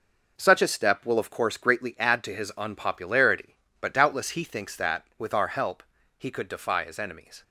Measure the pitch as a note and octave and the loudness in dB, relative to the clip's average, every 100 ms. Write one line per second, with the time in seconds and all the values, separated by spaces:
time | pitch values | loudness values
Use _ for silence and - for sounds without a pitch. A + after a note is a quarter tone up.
0 | _ _ _ - - F#3+ - - G#2+ G2+ | _ _ _ 2 6 6 4 2 2 2
1 | A#2 A2+ G#2 - A2+ - B2 A#2+ B2 - | 2 0 0 -2 -2 2 2 2 -2 -2
2 | A#2+ A#2 A2 G2 G2+ - G#2+ G2 G2+ - | 2 2 0 -8 -8 -6 -8 -4 -4 -4
3 | F2 B2 B2+ F2+ - _ _ _ F#2+ C3+ | -2 4 4 2 -4 _ _ _ -4 2
4 | D3 C3+ - E3 E3 A#2 G2 - F2+ D#2+ | 2 2 -6 -8 -8 -10 -10 -6 -4 -4
5 | _ _ A2+ A2 F#2 - A2 F#2 - _ | _ _ -2 0 0 -2 -4 -6 -18 _
6 | _ _ C3 B2 F#2+ G2 - F2+ E2 E2 | _ _ -8 -8 -8 -8 -2 -2 -2 -8
7 | G#2 E2 _ - _ | -10 -10 _ -20 _